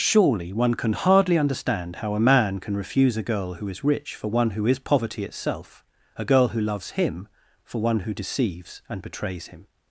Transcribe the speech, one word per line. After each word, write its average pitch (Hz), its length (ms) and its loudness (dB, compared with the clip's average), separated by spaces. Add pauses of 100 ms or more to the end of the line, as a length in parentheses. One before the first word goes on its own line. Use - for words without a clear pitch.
Surely, 120 480 4
one 120 220 2
can 113 200 0
hardly 185 440 4
understand 117 600 -2
how 104 180 -2
a 107 40 0
man 113 400 4
can 101 160 -4
refuse 110 420 0
a 110 60 -4
girl 98 300 -2
who 101 160 -6
is 92 140 -8
rich 139 320 -2
for - 140 -6
one 113 200 2
who 104 160 -2
is 131 140 2
poverty 113 440 0
itself - 600 -8 (320)
a 110 80 -6
girl 127 240 6
who 113 100 -2
loves 107 320 -2
him 104 360 -2 (360)
for - 160 -6
one 113 200 2
who 104 140 -4
deceives 95 760 -4
and 98 140 -6
betrays - 440 -8
him." 87 200 -18 (240)